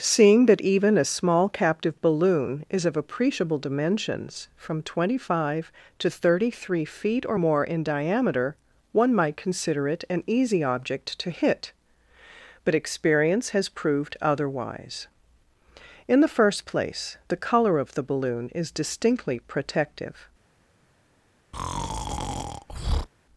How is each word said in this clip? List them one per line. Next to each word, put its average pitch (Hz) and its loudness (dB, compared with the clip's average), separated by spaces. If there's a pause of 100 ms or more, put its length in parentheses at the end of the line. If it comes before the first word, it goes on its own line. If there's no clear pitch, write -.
Seeing 226 8
that 208 6
even 196 4
a 143 4
small 175 2
captive 160 -2
balloon 156 2
is 180 -2
of 156 0
appreciable 160 -2
dimensions 147 -4
from 156 -6
twenty 185 -2
five 160 -4 (280)
to 180 0
thirty 180 2
three 170 -4
feet 226 -4
or 214 -2
more 156 2
in 165 -4
diameter 151 -2 (380)
one 247 4
might 160 2
consider 151 -2
it 165 -4
an 180 -2
easy 220 0
object 131 -4
to - -8
hit. - -2 (920)
But 156 2
experience 156 2
has 196 -2
proved 147 -2
otherwise. 135 -4 (1000)
In 254 6
the 311 6
first - 2
place - -6 (120)
the 170 -2
colour 220 2
of 127 -4
the 147 -2
balloon 123 -4
is 170 -6
distinctly 160 -2
protective. - -6 (3000)